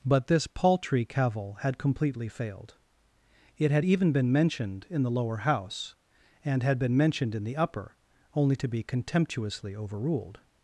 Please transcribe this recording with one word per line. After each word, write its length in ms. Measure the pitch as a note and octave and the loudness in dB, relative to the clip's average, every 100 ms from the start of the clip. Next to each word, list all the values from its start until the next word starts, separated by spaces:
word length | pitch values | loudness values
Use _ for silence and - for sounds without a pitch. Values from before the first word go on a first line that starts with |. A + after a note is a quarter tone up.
But 240 | B2+ C3+ - | 4 2 4
this 200 | E3 - | 0 0
paltry 580 | - F#3 F3+ - B2+ | 0 2 2 2 -2
cavil 520 | A2+ - B2+ A2 G2 G2+ | 0 -2 -2 -2 -10 -4
had 160 | C#3 C3 | -4 0
completely 500 | C#3+ C3 D3+ A#2+ A2+ | -2 0 -2 -4 -10
failed. 480 | - A2+ F#2 A2+ _ _ _ _ _ _ _ _ _ | -6 -8 -8 -18 _ _ _ _ _ _ _ _ _
It 120 | D3+ | 2
had 160 | D3 | 2
even 300 | F3+ F#3+ F#3 | 4 4 4
been 180 | C#3 B2 | 4 4
mentioned 540 | C3+ E3 - G#2+ F#2+ - | 4 4 2 -6 -8 -6
in 120 | E3 | -2
the 100 | B2+ | 0
Lower 260 | A#2+ A#2 A2 | 0 -2 -2
House, 560 | C3 B2+ F#2+ - - _ _ _ _ _ D3 | 0 0 -2 -12 -14 _ _ _ _ _ -2
and 180 | C3+ | 0
had 160 | B2 C3 | 0 0
been 160 | B2+ B2 | 2 4
mentioned 400 | D#3 - A#2+ A2 | 4 2 -2 -2
in 80 | |
the 140 | G#2 C#3+ | -6 -2
Upper 380 | E3 G#2 F#2+ _ _ _ _ | -4 -4 -12 _ _ _ _
only 220 | D3+ C#3+ C3+ | 0 2 2
to 120 | B2+ | -2
be 140 | A2+ | -4
contemptuously 960 | - B2+ - E3+ D#3+ - G#2+ - G2+ G2+ | -2 -4 0 0 0 -2 -6 -6 -10 -8
overruled. 640 | G#2 G#2 C#3 D3 F#2+ G#2+ _ _ | -8 -4 -2 -2 -6 -16 _ _